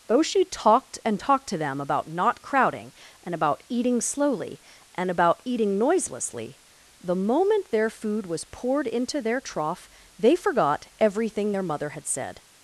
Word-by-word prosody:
Though 235 +7 +5
she 370 +3 +3
talked 235 -7 +3
and 215 -4 0
talked 270 +7 +1
to 190 - -3
them 145 -3 -4
about 140 +2 -2
not 185 +9 +1
crowding, 240 - +1 0.3
and 175 -2 -6
about 155 -4 0
eating 245 -1 +1
slowly, 285 +5 -1 0.3
and 180 +1 -2
about 170 -2 +3
eating 225 -6 0
noiselessly, 310 - -1 0.4
the 180 -1 -2
moment 360 - +2
their 220 0 +2
food 215 -1 -5
was 165 -3 -5
poured 265 +2 -2
into 250 +5 -2
their 235 +3 -1
trough 160 - -6 0.3
they 235 +10 +6
forgot 410 +2 +1
everything 210 -1 +1
their 195 -1 -2
mother 150 -3 -4
had - - -13
said. - - -3
220 Hz, 160 wpm, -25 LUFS, 180-255 Hz, 0.4 s, they